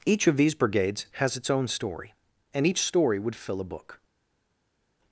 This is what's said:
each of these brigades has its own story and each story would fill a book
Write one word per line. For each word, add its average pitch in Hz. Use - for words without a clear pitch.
each 208
of 156
these 147
brigades 101
has 135
its 127
own 135
story 101
and 143
each 175
story 123
would 117
fill 98
a 95
book -